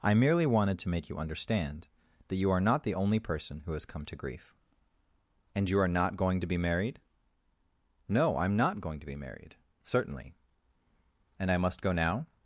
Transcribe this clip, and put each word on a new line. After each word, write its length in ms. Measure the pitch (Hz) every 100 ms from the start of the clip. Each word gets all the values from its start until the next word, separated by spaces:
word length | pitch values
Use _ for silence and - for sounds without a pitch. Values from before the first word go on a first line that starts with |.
I 100 | 104
merely 320 | 107 135 170
wanted 340 | 156 113 98 95
to 100 | 92
make 200 | 85 -
you 80 | 71
understand 720 | 78 80 - 107 73 76 - _ _ _ -
that 100 | 95
you 120 | 95
are 120 | 92
not 220 | 101 135
the 120 | -
only 240 | 90 101 110
person 420 | 110 78 - 76
who 120 | 78
has 120 | 78
come 200 | - 78
to 100 | 73
grief." 400 | - 67 60 - _ _ _ _ _ _ _ _ _ _
"And 160 | 101 95
you 100 | 98
are 80 | 92
not 280 | 90 90
going 240 | - 92 92
to 80 | 87
be 100 | 87
married?" 420 | 87 85 107 - _ _ _ _ _ _ _ _ _ _ -
"No; 300 | 110 156 71
I'm 180 | 92
not 260 | 104 - 107
going 180 | 85 78
to 60 |
be 100 | 71
married, 400 | 71 67 - - - _ _
certainly." 500 | - 123 - 67 - - _ _ _ _ _ _ _ _ _ _
"And 140 | 95
I 60 | 90
must 240 | 92 -
go 100 | 95
now?" 360 | 87 82 107 160 _